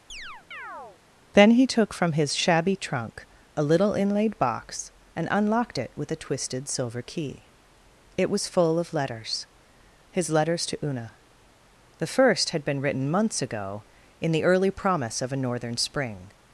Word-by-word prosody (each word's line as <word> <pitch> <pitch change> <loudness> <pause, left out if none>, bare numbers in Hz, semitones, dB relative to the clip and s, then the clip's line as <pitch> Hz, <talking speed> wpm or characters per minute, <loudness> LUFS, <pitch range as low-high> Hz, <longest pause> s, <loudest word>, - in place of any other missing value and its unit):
Then 205 +2 +11
he 260 +3 +7
took 225 -5 +1
from 175 -2 0
his 150 -2 +1
shabby 180 +2 +3
trunk 120 - -7 0.3
a 150 - 0
little 170 +7 +3
inlaid 205 +2 +1
box - - -3 0.2
and - - -3
unlocked 220 +3 +1
it - - -6
with 150 - -8
a 160 - -3
twisted 135 -3 -5
silver 120 -2 -4
key. 140 +2 -9 0.7
It 185 - +2
was 205 0 -1
full 170 -3 +2
of 170 -1 -4
letters 120 -7 -4 0.7
his 180 -4 -1
letters 160 +1 +1
to - - -5
Una. 120 -6 -6 0.9
The 160 - -2
first 255 +1 +4
had 165 -4 -4
been 145 -2 -2
written 135 0 -1
months 210 -2 +1
ago, 105 -4 -7 0.4
in 165 - 0
the 155 - +1
early 185 +2 +4
promise 175 - -1
of 130 +1 -5
a - - -2
northern 120 -2 -4
spring. 105 -8 -3
160 Hz, 155 wpm, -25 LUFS, 130-190 Hz, 0.9 s, Then